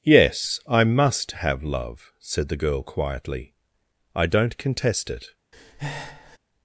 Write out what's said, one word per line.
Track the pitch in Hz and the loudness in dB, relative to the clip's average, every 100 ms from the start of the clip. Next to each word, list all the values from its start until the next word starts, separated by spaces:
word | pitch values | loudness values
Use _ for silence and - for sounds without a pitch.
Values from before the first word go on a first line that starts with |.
"Yes, | - 147 73 - - - | 10 8 8 2 -8 -10
I | - 117 | 0 2
must | 113 123 143 - - | 4 4 2 0 -8
have | - 80 67 | -4 -4 -4
love," | 76 65 60 58 - _ | -4 -6 -6 -14 -20 _
said | - - 73 | -8 -6 -4
the | |
girl | 73 76 69 | -2 -2 -2
quietly. | - - 71 65 - 67 62 _ _ _ _ _ _ | -6 -6 -4 -4 -8 -10 -10 _ _ _ _ _ _
"I | - 85 | -4 0
don't | 107 117 - | 2 0 -4
contest | 135 127 - - - | -6 -2 -2 -2 -6
it. | 60 - _ _ - - - 143 143 - - - - _ _ | -12 -12 _ _ -20 -20 -12 -10 -10 -14 -18 -20 -20 _ _